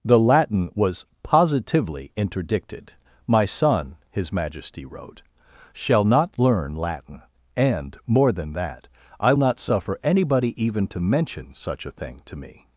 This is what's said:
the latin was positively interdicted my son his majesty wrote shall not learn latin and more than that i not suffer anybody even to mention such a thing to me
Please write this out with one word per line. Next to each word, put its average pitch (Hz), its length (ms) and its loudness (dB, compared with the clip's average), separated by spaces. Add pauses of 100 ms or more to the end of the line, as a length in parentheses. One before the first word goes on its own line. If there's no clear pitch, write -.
the 120 160 6
latin 113 560 2
was 95 300 -2 (160)
positively 139 920 0
interdicted 95 800 -4 (340)
my 110 180 4
son 98 520 -2 (120)
his 95 220 -6
majesty 76 540 -6
wrote - 360 -18 (520)
shall 107 300 2
not 131 340 4
learn 101 360 2
latin 78 480 -8 (340)
and 95 500 -2
more 123 260 4
than 80 220 -6
that 76 340 -8 (320)
i 120 180 4
not 135 220 2
suffer - 440 -2
anybody 143 580 0
even 107 260 0
to - 120 -6
mention 92 540 -2
such - 320 -8
a 71 60 -10
thing 67 340 -12
to 98 100 -14
me - 300 -16 (100)